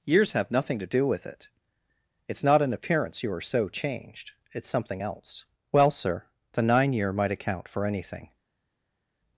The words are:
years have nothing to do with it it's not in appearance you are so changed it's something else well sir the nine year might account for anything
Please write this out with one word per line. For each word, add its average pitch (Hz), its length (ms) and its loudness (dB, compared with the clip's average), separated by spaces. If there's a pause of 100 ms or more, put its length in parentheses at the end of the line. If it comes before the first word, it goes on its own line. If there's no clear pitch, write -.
years 190 280 4
have 104 180 0
nothing 120 280 0
to 95 80 -6
do 127 180 2
with 117 200 -2
it - 240 -16 (760)
it's - 160 -4
not 147 180 6
in 135 120 2
appearance 127 500 -2
you 107 100 -2
are 87 80 -4
so 113 280 0
changed - 640 -8 (200)
it's - 160 -8
something 98 340 -4
else - 440 -8 (280)
well 143 180 8
sir 90 360 -4 (260)
the 117 100 0
nine 127 300 4
year 101 200 0
might 101 180 0
account 92 380 -4
for 101 160 -4
anything 90 460 -6 (1080)